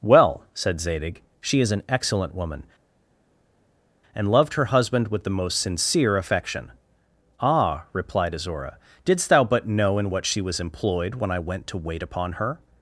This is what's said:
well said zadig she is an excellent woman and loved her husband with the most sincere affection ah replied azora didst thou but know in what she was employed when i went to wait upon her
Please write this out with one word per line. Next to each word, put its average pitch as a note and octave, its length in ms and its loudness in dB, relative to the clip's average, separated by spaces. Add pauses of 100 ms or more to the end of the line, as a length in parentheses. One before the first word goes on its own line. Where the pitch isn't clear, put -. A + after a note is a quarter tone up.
well G#2+ 440 6 (100)
said F2 260 -4
zadig E2 400 -4 (200)
she C#3 200 0
is A2+ 100 2
an G2+ 160 -2
excellent G#2 460 -2
woman D#2+ 320 -8 (1500)
and G2+ 160 0
loved D3 220 4
her B2+ 180 0
husband A#2+ 360 2
with G#2 160 -4
the G2+ 60 -4
most F#2 300 -2
sincere G2+ 560 0
affection F2 560 -2 (680)
ah A#2+ 500 2
replied F2 420 -2
azora D#2 440 -8 (260)
didst F#3 240 0
thou D3 160 6
but A2+ 240 0
know G#2 300 2
in G2+ 120 -2
what F#2 140 -2
she - 160 -2
was F#2 180 -4
employed F2+ 580 -2
when A2 140 -4
i F2+ 100 -2
went F2+ 280 -8
to G2+ 100 -8
wait E2 240 -6
upon F2+ 380 -6
her B2 200 -4 (220)